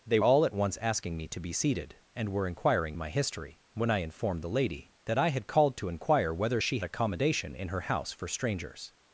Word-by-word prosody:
They - - +4
all 140 +7 +7
at - - 0
once 100 -1 0
asking 110 -7 -1
me 80 0 -8
to - - -7
be 85 0 -7
seated, - - 0 0.2
and 105 -2 -4
were 95 -1 -1
inquiring 80 -2 +1
my 80 -2 -6
history, 140 0 -3
when 115 +1 -1
I 105 -3 +3
informed 85 +1 -4
the 85 - -6
lady, - - -2
that 115 - 0
I 170 - +5
had 135 -5 -2
called 145 -4 +4
to 95 - -4
inquire 80 -1 +2
whether 110 +5 0
she 125 +2 +1
accommodation 115 - 0
in 95 -2 -7
her 90 -2 -4
house - - -1
for - - -9
strangers. - - -4
100 Hz, 215 wpm, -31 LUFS, 85-115 Hz, 0.2 s, all